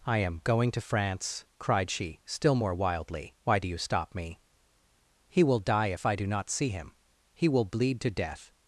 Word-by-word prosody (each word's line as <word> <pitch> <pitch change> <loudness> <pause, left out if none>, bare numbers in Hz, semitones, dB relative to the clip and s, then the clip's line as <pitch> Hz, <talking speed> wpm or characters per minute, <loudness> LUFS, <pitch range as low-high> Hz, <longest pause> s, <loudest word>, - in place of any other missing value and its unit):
"I 115 -2 +2
am 90 -5 -1
going 120 +1 +3
to 120 - -3
France!" 100 -2 -2
cried - - +2
she, 80 - -4
still 155 -4 +3
more 105 -7 +1
wildly, 90 -3 -3
"why 105 - +4
do 95 - -5
you 85 -1 -5
stop - - -2
me? 85 -2 -8 0.9
he 180 - +6
will 130 -7 +4
die 105 +1 +2
if 90 -3 -5
I 105 - +3
do 100 0 -3
not 100 0 -2
see 145 -3 +1
him, 95 - -9 0.4
he 170 - +2
will 130 -7 +4
bleed 120 +5 0
to 125 - +1
death!" 100 - -6
105 Hz, 200 wpm, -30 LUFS, 95-120 Hz, 0.9 s, he